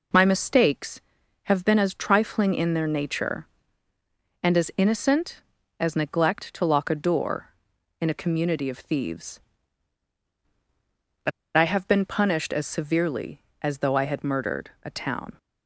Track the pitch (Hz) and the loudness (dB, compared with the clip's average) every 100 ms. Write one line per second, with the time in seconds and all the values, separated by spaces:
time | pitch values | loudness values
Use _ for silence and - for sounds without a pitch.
0 | _ 185 190 190 - 254 185 - - - | _ 4 4 2 4 4 4 2 -10 -16
1 | _ _ _ _ - 190 185 214 196 - | _ _ _ _ -2 0 2 2 2 -2
2 | - 202 220 - 196 - 170 165 156 151 | 2 2 2 0 0 2 0 0 0 -2
3 | 143 - - - - _ _ _ _ _ | -4 -4 -4 -4 -10 _ _ _ _ _
4 | _ _ _ _ 175 170 165 - 196 226 | _ _ _ _ 2 2 2 0 0 2
5 | - 294 349 - _ _ _ _ 165 160 | 2 0 0 -12 _ _ _ _ -2 -2
6 | 151 170 160 - - - 165 147 - 151 | -2 2 2 0 -12 -2 2 2 0 -2
7 | 175 160 - - - _ _ _ _ _ | 0 0 -2 -6 -10 _ _ _ _ _
8 | 160 151 170 165 175 156 135 127 - 147 | -4 -2 -2 -2 -2 -2 -4 -8 -4 -2
9 | 92 82 - - _ _ _ _ _ _ | -2 -6 -12 -18 _ _ _ _ _ _
10 | _ _ _ _ _ _ _ _ _ _ | _ _ _ _ _ _ _ _ _ _
11 | _ _ - - _ 156 165 190 - 202 | _ _ -8 -8 _ 2 2 0 0 0
12 | 190 - 202 160 - - 147 - 151 165 | 0 0 0 0 -2 -6 -4 -6 -2 0
13 | 170 120 - 151 _ _ 147 139 139 135 | 0 -4 -8 -14 _ _ -6 -2 0 0
14 | 135 143 143 135 113 69 - _ - - | 0 -4 -2 -2 -2 -6 -10 _ -14 -8
15 | - - - - _ _ | -6 -6 -8 -16 _ _